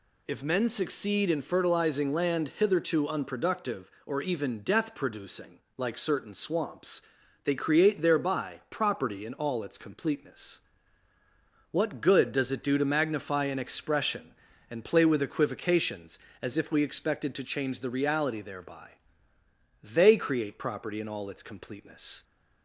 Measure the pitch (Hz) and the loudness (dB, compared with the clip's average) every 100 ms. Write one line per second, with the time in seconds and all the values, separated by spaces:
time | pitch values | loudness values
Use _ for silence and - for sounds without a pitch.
0 | _ _ - 123 143 175 233 - 165 - | _ _ -10 -6 0 2 2 0 2 2
1 | 202 208 196 151 - 180 180 170 165 139 | 2 2 2 0 0 2 4 4 2 2
2 | 139 151 175 170 143 - 208 180 - 156 | 0 2 0 0 -2 0 2 2 2 0
3 | 147 151 135 123 165 180 131 101 92 _ | 0 -2 -4 -2 -2 -2 -4 -8 -10 _
4 | - 139 185 160 139 110 104 214 220 - | -6 -4 -2 -2 -2 -4 2 0 0 -4
5 | 131 107 98 - - - _ - 131 151 | -4 -4 -8 -10 -12 -20 _ -6 -4 -2
6 | - 143 110 98 - 165 135 90 - - | 0 0 -2 -6 -2 -2 -4 -6 -6 -6
7 | - _ _ _ - 135 - 156 196 190 | -10 _ _ _ -4 -2 2 6 6 4
8 | 165 156 160 165 98 85 _ - 208 - | 2 2 2 -2 -4 -12 _ -2 0 0
9 | 127 98 107 131 147 123 98 - 107 - | -2 -4 -10 -4 -2 -2 -4 -8 -10 -6
10 | 160 143 87 - - - _ _ _ _ | -4 -4 -6 -12 -12 -12 _ _ _ _
11 | _ _ _ _ _ _ _ 160 220 127 | _ _ _ _ _ _ _ 0 0 2
12 | 165 196 117 123 127 135 143 139 139 147 | 6 6 6 2 0 0 0 2 2 0
13 | 156 151 - 143 139 135 127 - - 147 | 0 -4 -2 -2 0 -4 -2 -2 0 0
14 | 135 - - - _ _ _ 117 - 165 | 0 -4 -12 -20 _ _ _ -12 2 4
15 | 165 151 135 - 143 131 - 175 - 92 | 6 4 0 2 0 0 0 2 2 -4
16 | 85 - - - 131 156 147 151 147 - | -10 -10 -10 -8 -2 -2 0 0 0 0
17 | 156 143 147 135 127 143 135 123 123 127 | 0 -2 -4 -6 -6 -4 -4 -4 -4 -2
18 | 143 156 143 110 101 95 87 82 - _ | 0 0 -2 -4 -10 -14 -14 -18 -20 _
19 | _ _ _ _ _ _ _ _ 107 127 | _ _ _ _ _ _ _ _ -2 8
20 | 202 220 - 127 104 - 131 104 110 104 | 8 8 0 -2 -4 -6 -6 -6 -6 -6
21 | 107 107 101 95 - 101 - 104 - - | -6 -6 -8 -10 -12 -14 -14 -16 -16 -8
22 | - - - _ _ _ | -6 -6 -10 _ _ _